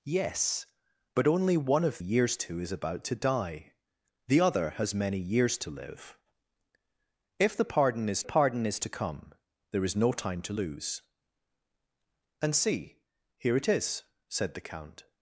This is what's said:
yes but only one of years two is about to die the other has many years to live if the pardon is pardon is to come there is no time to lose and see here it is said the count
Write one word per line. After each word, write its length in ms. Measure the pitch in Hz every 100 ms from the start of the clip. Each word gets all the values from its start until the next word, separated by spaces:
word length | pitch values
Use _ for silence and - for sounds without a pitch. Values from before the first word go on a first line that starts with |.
yes 600 | 143 180 - - - - - _ _ _ _
but 140 | - 131
only 300 | 175 185 175
one 260 | 131 147
of 160 | 165 -
years 380 | 90 117 120 -
two 220 | - 85
is 140 | 87
about 320 | 92 80 87
to 100 | -
die 600 | - 135 131 90 78 - _ _ _ _ _ -
the 140 | 143
other 300 | 180 95 78
has 240 | - 107
many 240 | 101 101 98
years 380 | 90 113 123 -
to 120 | -
live 480 | 69 65 - - - _ _ _ _ _ _ _ _ _ _ _ _
if 180 | 208 -
the 80 |
pardon 440 | 214 - 135 117 107
is 140 | 98
pardon 420 | - 160 139 120 110
is 140 | -
to 100 | -
come 440 | - 95 71 - - _ _ _
there 140 | 101
is 120 | 95 104
no 160 | 117
time 300 | 120 101 90
to 120 | 85
lose 500 | 107 90 71 - - _ _ _ _ _ _ _ _ _ _ _ _ _ _
and 140 | 151
see 460 | 147 220 120 73 _ _ _ _ _
here 200 | 120 127
it 100 | -
is 360 | 170 - - _ _ _
said 240 | - 92
the 80 | -
count 420 | - 80 78 - _ _